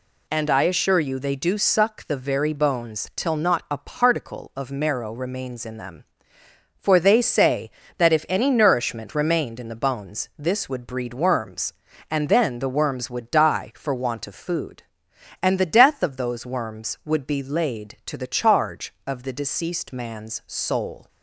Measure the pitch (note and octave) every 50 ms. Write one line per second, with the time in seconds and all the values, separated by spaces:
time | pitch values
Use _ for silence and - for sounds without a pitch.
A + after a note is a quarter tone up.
0 | _ _ _ _ _ _ D#3 D#3 D3+ D3 C#3 C3+ D3+ F3+ F3+ - - G3 F#3+ F3
1 | D3+ C3+ C3 C3 C3 C#3 C#3 C3+ - E3+ G#3 G3+ - - - A3 G#3+ A3 _ -
2 | - - D3 C3 B2+ C#3 C3+ C#3 D3 D#3 D3+ C#3 D3+ C#3+ C3 B2 A#2 A2+ A2 -
3 | - - _ - - F3 D#3+ D3+ D#3 F3+ F3+ D#3+ - _ C#3+ C#3 _ - - -
4 | A#3+ B3 A3 D3 _ - A2 G#2+ G2+ - _ C#3+ C3+ B2 C#3 C#3 D3+ D#3 C#3 B2
5 | A2+ G#2+ A2+ B2 B2+ B2+ B2+ C3 B2+ B2+ B2 A2+ - A2+ A2 A2 F#2 F#2+ E2+ D2+
6 | - _ _ _ _ _ _ _ - _ _ _ _ _ _ _ _ G3+ F#3+ F3
7 | D#3+ G3 G#3 A#3+ A#3 - - - F#3 D3+ B2+ G#2 G#2 - _ _ - - - -
8 | F3 E3+ E3 D#3 - - F#3 G3 B3 C#4+ C4 A#3 G#3+ F#3+ D3 A#2+ - - - A2+
9 | A2 G2+ - D3+ D3+ D#3 E3 E3 D3 A#2 A2+ A#2+ A#2+ A2+ A#2 A2+ C3+ C3+ B2+ A2
10 | G2+ F#2+ G#2 - - - _ - C#3+ D#3+ G3 G#3 - - C3+ B2+ A#2+ - B2 B2+
11 | B2 A#2+ A#2+ B2+ D#3+ F#3 E3+ B2+ G#2+ - F#2 - - - _ _ _ _ - -
12 | - _ D#3+ D3+ D3+ C#3+ F#3 B3 A3 C#3+ B2 A#2+ C3+ C3 B2+ C#3+ D3+ D3 C3 B2+
13 | B2 - B2 B2 A#2 _ - D#3 D#3 D#3 B2+ G2 - - _ - - D3+ C3+ B2
14 | B2+ A#2+ A#2 A2 - G#2 F#2+ - - - F3 D#3 G#2+ - - - _ _ _ _
15 | _ _ _ _ - - - _ - F#3 F#3+ F3+ F#3 D#3+ D#3 A3+ B3+ D4 D4+ -
16 | - D3 C3 C3 B2+ A#2+ B2 A#2 - B2 B2+ B2+ A#2 A2 A2 A2 A2 - - _
17 | _ D3+ D#3 D3+ C3 - D3 C#3 C3+ C3+ C#3+ E3 E3+ C#3+ A#2+ G#2+ G#2+ G#2 - _
18 | _ - - B2 B2+ - - - - A3+ G#3 D3+ A2+ G2 F2 F2 - - _ _
19 | _ - C3+ B2 B2 C3 B2 C3+ C#3+ - - - F3 E3 F3 - - - - B2
20 | A#2+ A#2 A2+ G#2+ G#2+ A2 - - _ - - - - - C#3 A#2+ G#2+ F#2 D2+ A1
21 | - _ _ _